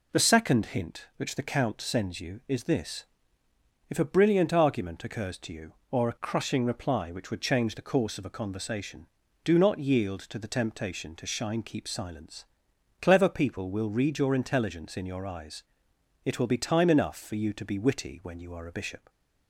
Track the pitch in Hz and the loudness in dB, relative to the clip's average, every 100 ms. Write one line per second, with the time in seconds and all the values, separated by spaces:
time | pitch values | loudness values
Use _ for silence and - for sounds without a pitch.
0 | _ 156 - 226 220 123 98 - 82 - | _ 2 6 6 6 2 4 -4 -6 -12
1 | - _ 127 - - 147 117 - - 123 | -20 _ -6 -6 -2 0 0 -2 -2 -2
2 | 95 85 85 101 - 127 - 131 78 - | -2 -6 -10 -12 -4 -4 0 -2 -2 -12
3 | - _ _ _ _ _ _ _ _ - | -14 _ _ _ _ _ _ _ _ -2
4 | 156 180 208 196 160 170 151 - 90 82 | 2 6 6 6 4 6 4 2 -6 -8
5 | 113 - 95 - - 80 80 _ _ 131 | -8 -6 -6 -6 -12 -12 -12 _ _ 0
6 | 120 - - 165 - 139 120 117 - 123 | 0 -2 -4 -4 0 0 0 -2 0 -2
7 | 85 90 - 110 - 127 113 - - 139 | -2 -10 -8 -6 0 2 2 -4 -2 0
8 | 107 - 101 - 104 95 - 107 - - | 0 -6 -10 -6 -6 -6 -6 -6 -6 -14
9 | 82 _ _ _ - 170 196 - 139 131 | -20 _ _ _ 2 6 6 2 2 2
10 | 98 95 - 107 104 131 113 - 101 87 | 2 -4 -8 -10 -4 -2 -2 -2 -8 -6
11 | 78 82 - - 110 113 - 107 - - | -12 -10 -8 -4 -2 -4 -6 -10 -8 -8
12 | 90 78 80 - - _ _ _ _ _ | -8 -10 -14 -18 -18 _ _ _ _ _
13 | - 185 185 - 135 - 92 101 110 107 | 4 6 6 2 0 0 -4 -2 0 2
14 | 143 - 135 135 120 135 110 82 80 - | 0 2 0 0 2 0 0 -6 -10 -8
15 | 92 92 98 87 78 - _ _ _ _ | -6 -6 -6 -8 -12 -16 _ _ _ _
16 | _ _ - - 120 123 - 165 175 151 | _ _ -6 -2 0 0 2 4 8 6
17 | 85 - - 107 107 101 104 101 120 135 | 4 -4 -8 -2 -2 -4 -4 0 0 0
18 | - 76 87 85 87 85 85 101 - - | -8 -12 -12 -12 -12 -10 -8 -8 -8 -12
19 | _ _ _ _ | _ _ _ _